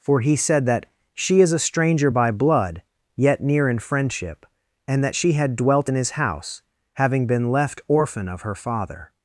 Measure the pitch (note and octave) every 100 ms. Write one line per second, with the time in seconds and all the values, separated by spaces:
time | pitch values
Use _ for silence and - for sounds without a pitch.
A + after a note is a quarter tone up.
0 | - C#3 B2+ D3 - D3+ B2 A#2 - _
1 | _ - - F#3+ F3 D#3+ - E3 E3 D#3+
2 | C#3+ B2 A#2 G#2 C#3 D3+ F#2 E2+ _ _
3 | _ - C3+ C#3 C#3 D3 C#3 A#2 - C#3
4 | C3+ - F2 D2+ _ _ _ _ - C#3
5 | C#3 - F3 D3 C#3+ A#2+ B2+ C#3+ C3+ C3
6 | B2 - B2 D2+ - - _ _ _ -
7 | C3+ C3 A#2+ A#2+ A#2+ C3+ C#3+ - - D3+
8 | D3+ A2+ F#2 F2+ A2 G2 B2 A#2 F#2+ E2
9 | D#2 _